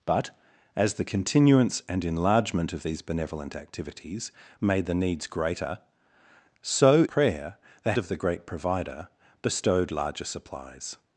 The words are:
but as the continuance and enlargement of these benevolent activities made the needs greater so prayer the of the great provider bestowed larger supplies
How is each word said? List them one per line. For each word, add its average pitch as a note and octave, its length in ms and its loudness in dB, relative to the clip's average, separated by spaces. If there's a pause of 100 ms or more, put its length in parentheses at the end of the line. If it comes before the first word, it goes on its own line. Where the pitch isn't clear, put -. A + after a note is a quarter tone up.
but - 260 0 (440)
as G#2+ 200 0
the G2+ 100 -4
continuance C3 800 4
and F2+ 160 -2
enlargement F2 720 0
of D#2+ 120 -10
these D#2+ 200 -6
benevolent D#2 540 -6
activities D#2 760 -10 (280)
made F#2+ 260 2
the F2 80 -2
needs F2+ 320 0
greater E2 520 -4 (840)
so C#3+ 420 6
prayer F2+ 540 0 (260)
the G#2+ 140 0
of F#2+ 100 -4
the F#2+ 80 -4
great F2 300 -2
provider E2+ 600 -4 (340)
bestowed F#2 480 0
larger D2 340 -6
supplies C2 760 -14 (180)